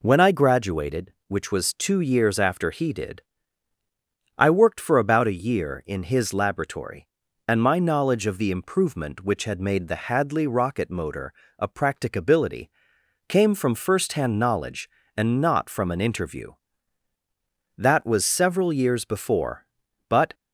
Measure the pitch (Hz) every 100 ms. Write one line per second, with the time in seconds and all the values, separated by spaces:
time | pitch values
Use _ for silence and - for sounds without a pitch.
0 | 107 143 185 170 139 127 104 78 73 80
1 | 92 _ _ 98 - 95 87 - - 196
2 | 151 123 110 98 95 87 82 - 165 101
3 | - - _ _ _ _ _ _ _ _
4 | _ _ _ - 147 180 226 - - 139
5 | 107 113 117 90 107 113 76 67 - 95
6 | 85 131 107 98 101 85 80 - 62 -
7 | _ _ _ _ - 113 120 170 170 151
8 | 139 120 104 95 104 90 - - 180 87
9 | 76 67 95 101 110 92 98 98 82 82
10 | - 123 143 151 151 120 127 - 87 90
11 | 78 71 67 _ _ _ 101 - 143 -
12 | 117 101 82 160 107 60 - _ _ _
13 | _ _ _ 185 214 202 135 117 - 190
14 | - 151 127 104 120 101 64 64 - _
15 | _ - 110 123 165 123 - - 92 87
16 | 113 110 82 67 53 _ _ _ _ _
17 | _ _ _ _ _ _ _ - 117 151
18 | 110 110 - - 180 180 175 147 123 120
19 | - 104 - 101 65 58 _ _ _ _
20 | _ - 160 - _